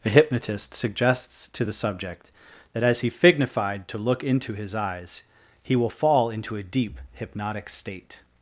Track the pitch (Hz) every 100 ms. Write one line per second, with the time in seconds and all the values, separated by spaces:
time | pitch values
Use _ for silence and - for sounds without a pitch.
0 | 107 120 156 123 - 101 - - 110 98
1 | 123 123 - - - - 107 - 110 90
2 | 92 85 - _ - - _ 120 120 120
3 | 120 - 175 151 131 - 101 101 92 110
4 | 110 123 139 131 - 104 101 101 101 90
5 | 87 - - _ _ _ - 127 117 -
6 | 156 143 117 110 - 107 90 131 110 -
7 | - - 107 104 104 107 - - - 95
8 | _ - _ _